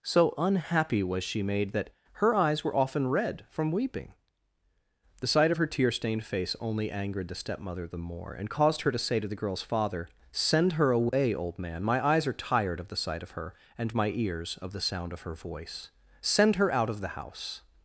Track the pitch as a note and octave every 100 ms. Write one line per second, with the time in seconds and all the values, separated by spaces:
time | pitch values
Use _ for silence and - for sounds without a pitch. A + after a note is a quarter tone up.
0 | - F3 E3 - F3+ F#3+ - E3+ D#3 G#2+
1 | F2+ F#2 - A2 G2 G2+ G2+ G#2 - _
2 | _ - G#3+ A3 D#3+ D3+ D#3 C3+ C3+ D3+
3 | C3 D3+ A#3 F2 - - D#3 F3 C4 -
4 | - - _ _ _ _ _ _ _ _
5 | _ - - D#3 D#3+ E3 D#3 - B2+ -
6 | A2+ A2 A2 G2 F2+ - A2+ G#2+ G#2+ G2+
7 | G2+ G2 F2+ F2+ - F#2+ F#2+ F2+ E2+ F2
8 | E2+ E2+ F2+ A#1+ G#2 - D3+ D3+ D3 A#2+
9 | - A#2 G2 G2+ G#2 F#2 - A2+ G#2 F2+
10 | E2+ - - - - D#3+ F3+ D#3 C#3 A#2+
11 | A#2 C3+ C3 D#2 F2 E2+ F2 E2 G#2 B2
12 | C#3 D#3+ C#3+ - - A#2+ G2 E2+ F#2 G2+
13 | - E2 E2+ - E2 - - - A2+ A2
14 | G#2 G#2+ G#2 E2+ E2+ - F#2 G2 - F#2
15 | F2 F2 F2 D#2+ F2 D#2 E2 - - _
16 | _ - - - G#3+ F#3 F#3+ B2+ A2 G#2
17 | F#2 - A#1+ - - - _ _